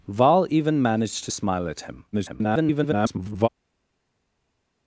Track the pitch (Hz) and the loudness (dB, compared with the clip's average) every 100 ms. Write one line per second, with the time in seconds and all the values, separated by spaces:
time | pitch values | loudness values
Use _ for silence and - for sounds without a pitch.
0 | - 101 131 180 180 156 151 151 120 110 | -8 4 6 6 4 0 2 2 2 2
1 | 107 - - - 101 90 87 76 - - | -2 -4 -8 -4 -2 -2 -4 -8 -14 -18
2 | - 104 95 64 107 110 156 147 143 104 | -6 -6 -6 -4 0 0 0 0 0 0
3 | 110 98 95 104 113 _ _ _ _ _ | -2 -4 -10 -2 -2 _ _ _ _ _
4 | _ _ _ _ _ _ _ _ | _ _ _ _ _ _ _ _